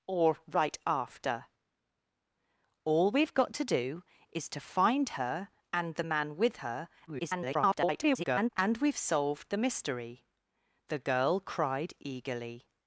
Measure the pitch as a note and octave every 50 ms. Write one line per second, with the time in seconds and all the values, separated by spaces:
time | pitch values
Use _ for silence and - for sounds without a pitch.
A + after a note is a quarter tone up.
0 | _ - F#3+ F3+ E3 D#3+ D#3 - _ - D3 F3 D#3 D3+ - - _ - D#3+ C#3
1 | B2 - - - - C#3 A#2+ A#2 A#2 _ _ _ _ _ _ _ _ _ _ _
2 | _ _ _ _ _ _ _ _ _ _ _ _ _ _ _ _ _ D#3+ D#3 D#3+
3 | F3+ G3+ G3+ C#4+ D#4 - _ - B3+ - A3 - - B3 F3 C3 A#2+ C3 D3+ F3
4 | - _ _ _ _ _ - E3 - - - - - - - F#3 F#3 G#3+ B3+ C#4+
5 | C#4 - - D3 B2+ A#2+ C#3 E3+ G3+ - _ _ _ _ - F3 E3+ E3+ D3+ -
6 | D#3+ E3 D#3 D3+ D3 D3+ D3 D#3 A3 A#3+ - - - A#2+ A#2 C3+ E3 - _ _
7 | - - D#3 C3 E3+ - F#3 F3+ E3+ B2+ D3 D#3+ E3+ G3 G3 - - F3+ D3+ -
8 | - D4+ C4+ F3+ E3+ - B2+ F#3+ G#3+ A#3+ _ - F#3 G#3 A3+ A3 C#4+ D4 - -
9 | - - E3+ D3 C#3+ C#3+ D3 - - _ G3+ G#3 A#3 C4 A#3+ - - - B2+ B2
10 | A#2+ A#2 A#2+ - _ _ _ _ _ _ _ _ _ _ _ _ _ - D#3+ C#3
11 | _ C#3 C3 B2+ C3 C#3+ F3+ G3 - - - - D#3+ C3+ C3+ C3+ D#3+ - - _
12 | - C#3+ C3 B2+ - C3+ B2 A#2+ A#2+ A#2 A#2+ A#2+ - _ _ _ _